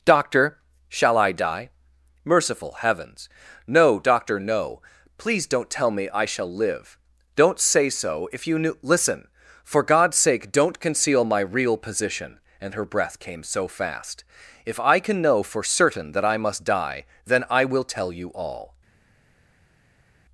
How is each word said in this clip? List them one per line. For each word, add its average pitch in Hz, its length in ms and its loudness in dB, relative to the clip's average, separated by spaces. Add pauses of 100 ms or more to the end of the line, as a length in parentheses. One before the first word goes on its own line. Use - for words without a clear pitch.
'Doctor, 147 580 2 (280)
shall 120 280 2
I 101 140 4
die?' 87 380 -4 (560)
'Merciful 151 540 0
Heavens!' 82 500 -4 (380)
'No, 135 320 4
doctor, 117 400 2
no; 98 420 -4 (360)
please 214 280 -2
don't 123 240 -2
tell 120 220 0
me 98 180 -4
I 107 160 -2
shall 95 260 -6
live... 90 460 -4 (380)
don't 170 240 4
say 143 300 2
so... 87 440 -4
If 127 140 -10
you 160 100 0
knew... 160 240 -2
Listen! 131 460 0 (360)
for 147 200 2
God's 160 340 4
sake 117 340 0
don't 160 280 2
conceal 143 440 2
my 110 160 2
real 110 380 0
position,' 92 640 -8 (200)
and 98 140 -12
her 104 120 -6
breath 90 340 -4
came 85 240 -14
so 92 240 -4
fast. - 560 -8 (420)
'If 113 140 -8
I 139 200 4
can 196 220 -2
know 127 220 4
for 104 200 -6
certain 92 500 0
that 98 120 0
I 110 120 2
must 107 260 -4
die... 80 420 -2 (200)
then 123 240 2
I 127 160 4
will 131 180 -2
tell 95 280 -6
you 87 180 -10
all!' 67 460 -10 (1600)